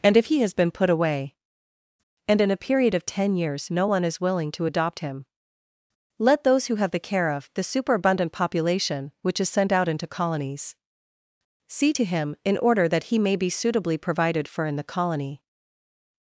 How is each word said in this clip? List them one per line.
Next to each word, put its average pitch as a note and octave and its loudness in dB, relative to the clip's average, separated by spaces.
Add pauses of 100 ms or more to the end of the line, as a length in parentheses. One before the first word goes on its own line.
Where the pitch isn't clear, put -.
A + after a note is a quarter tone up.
And G#3 6
if A3+ 4
he D4+ 2
has G#3 0
been F3 2
put F#3 0
away, D#3 0 (920)
and G#3 4
in G3+ 4
a G3 0
period B3+ 2
of F3+ -2
ten G3 0
years D3+ -2
no F3 2
one F#3+ 2
is E3+ -2
willing F3+ -2
to E3 -4
adopt E3 -2
him, C3+ -8 (920)
let C4+ 4
those C4 4
who A#3 -2
have G3+ -2
the F3 -2
care F3 -2
of C#3+ -6
the F#3 -4
superabundant F#3+ 0
population E3+ -2 (100)
which F3+ -2
is F#3 0
sent G3 0
out F#3 2
into D#3 -4
colonies, D3+ -6 (920)
see - 0
to B3+ 0
him, D#3 -2
in G3 0
order G#3+ 4
that D#3+ 0
he A3+ 0
may G3 2
be F3+ -2
suitably F3 -2
provided E3 -2
for D#3+ -4
in D3 -4
the C#3+ -6
colony. D3 -4 (840)